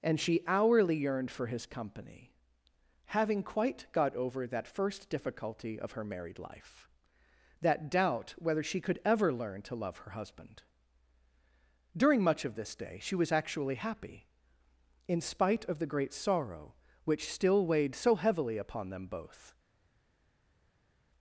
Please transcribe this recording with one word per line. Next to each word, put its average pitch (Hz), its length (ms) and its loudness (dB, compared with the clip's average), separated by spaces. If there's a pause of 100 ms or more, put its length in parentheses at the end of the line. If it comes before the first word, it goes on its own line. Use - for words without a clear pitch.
And 160 160 4
she 165 280 2
hourly 202 480 6
yearned 135 340 0
for - 160 -4
his 113 220 -4
company, - 680 -10 (720)
having 208 360 0
quite 220 480 -2
got 143 240 2
over 127 320 -2
that 117 200 -4
first - 420 -4
difficulty 120 720 -6
of - 120 -8
her 113 120 -6
married 90 360 -8
life, - 500 -16 (720)
that 156 300 2
doubt 175 480 2
whether 160 240 0
she - 180 -2
could - 240 -2
ever 208 260 4
learn 110 320 -4
to - 120 -6
love 104 240 -6
her - 120 -16
husband. 104 520 -12 (1300)
During 254 280 6
much 165 220 2
of 113 100 -4
this - 180 -8
day - 280 -10
she - 140 -4
was 170 160 2
actually 147 440 0
happy - 500 -8 (840)
in 170 140 0
spite 202 440 0
of 160 140 -4
the 160 80 -2
great 143 260 -2
sorrow 117 600 -2 (300)
which 156 260 0
still 196 360 2
weighed 151 300 2
so 240 200 4
heavily 160 420 0
upon 101 320 -6
them 95 180 -8
both. - 460 -10 (1700)